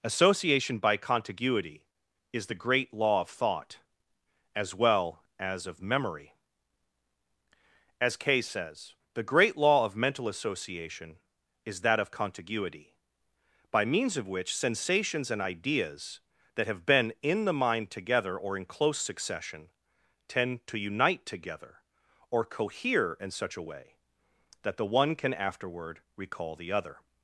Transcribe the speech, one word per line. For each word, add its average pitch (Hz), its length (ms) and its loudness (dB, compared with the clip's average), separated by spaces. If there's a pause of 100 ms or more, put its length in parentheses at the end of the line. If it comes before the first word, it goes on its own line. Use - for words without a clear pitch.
Association 143 760 4
by 104 180 4
contiguity 107 880 -2 (480)
is 110 140 -6
the 113 80 -6
great 127 360 0
law 107 300 4
of 87 80 -4
thought, 95 480 -4 (760)
as 98 180 -4
well 98 480 2 (160)
as 95 300 -6
of 87 120 -12
memory. 95 540 -4 (1700)
As 123 180 2
Kay 135 240 2
says: - 540 -8 (180)
"The 110 160 -6
great 175 260 6
law 147 300 6
of 98 100 -6
mental 127 320 -2
association 85 920 -8 (480)
is 92 160 -8
that 110 180 4
of 104 100 0
contiguity, 92 880 -6 (720)
by 107 160 4
means 185 320 2
of 107 100 -4
which 92 280 -2
sensations 147 720 0
and 110 100 -2
ideas 90 800 -4 (360)
that 107 100 0
have 98 180 -4
been 123 380 4
in 196 240 0
the 185 80 2
mind 117 380 0
together 95 440 0
or 98 220 -4
in 92 80 -6
close 147 320 0
succession, - 720 -8 (580)
tend 123 380 0
to 113 140 -6
unite 110 480 2
together, 85 560 -12 (480)
or 117 120 2
cohere 113 760 -2
in 95 100 -8
such - 260 -6
a 85 120 -8
way 71 300 -14 (680)
that 101 160 -4
the 110 80 0
one 135 280 4
can 131 200 -2
afterward 87 680 -6 (160)
recall 85 400 -8
the 87 160 -8
other. 87 300 -2 (220)